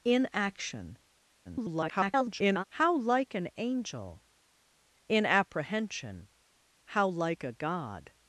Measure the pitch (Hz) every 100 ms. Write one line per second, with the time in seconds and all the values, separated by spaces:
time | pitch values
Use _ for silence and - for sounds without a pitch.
0 | 240 247 262 202 196 - - 113 87 113
1 | _ _ _ _ - 120 220 160 160 -
2 | 190 269 247 - 196 190 190 - 330 330
3 | 226 254 269 202 175 - 233 254 220 127
4 | 95 82 _ _ _ _ _ _ _ _
5 | - 220 214 190 190 170 139 214 214 -
6 | 113 92 92 _ _ _ _ _ - 214
7 | 196 170 165 165 135 117 151 180 123 95
8 | 67 _